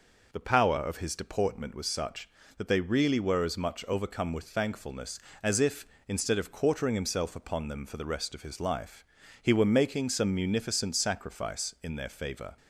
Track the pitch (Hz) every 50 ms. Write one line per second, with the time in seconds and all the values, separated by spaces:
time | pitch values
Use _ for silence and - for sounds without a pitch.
0 | _ _ _ _ _ _ - 82 - - 127 127 117 92 78 80 73 82 85 -
1 | 92 78 - - - _ - - 101 - - - 73 69 - - 73 - - -
2 | 73 - - - - _ _ - - - - - 101 - 101 95 87 85 113 135
3 | 147 147 135 120 98 95 92 90 85 85 - 92 87 85 - - - - 101 98
4 | 101 - - - 92 85 82 78 - - - 110 107 107 104 - - 76 67 65
5 | 62 - - - - - - - - 107 101 104 139 143 - - - - - _
6 | _ - 101 95 - - 110 101 90 - - - - 151 156 - 147 131 113 101
7 | 92 - - 95 85 80 - 82 _ - - 82 78 73 71 71 69 - - 76
8 | 76 76 80 76 - - - 73 - 78 71 - 85 92 82 62 53 - - -
9 | - _ _ _ - - - - _ 123 117 110 107 104 110 131 143 143 - 147
10 | 135 127 - - 110 98 95 92 92 92 101 113 - 120 107 - - 95 82 -
11 | - 110 95 - - - - - - 53 52 - - - - _ - 85 78 71
12 | 67 60 - - 76 71 65 - 58 50 - _ _